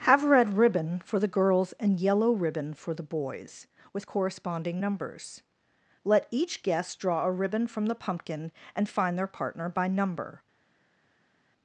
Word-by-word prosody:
Have 275 +3 +8
red 245 -8 +6
ribbon 180 -7 +3
for 210 - 0
the 210 - +2
girls 190 -1 +3
and 200 -4 +2
yellow 200 +5 +4
ribbon 160 -8 -2
for 165 +2 -6
the 170 - -8
boys, 150 -4 -7 0.2
with 200 +1 -7
corresponding 180 -2 -3
numbers. 200 -1 -5 0.6
Let 210 0 +4
each 330 +9 -2
guest 175 -1 -1
draw 175 -4 0
a 185 - +2
ribbon 195 +5 -1
from 215 -2 -3
the 230 +2 0
pumpkin 165 -6 -6 0.2
and 205 0 0
find 180 -1 0
their 190 +1 -2
partner 170 -2 -5
by 180 +1 0
number. 190 -2 -2
190 Hz, 155 wpm, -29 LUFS, 175-210 Hz, 0.6 s, Have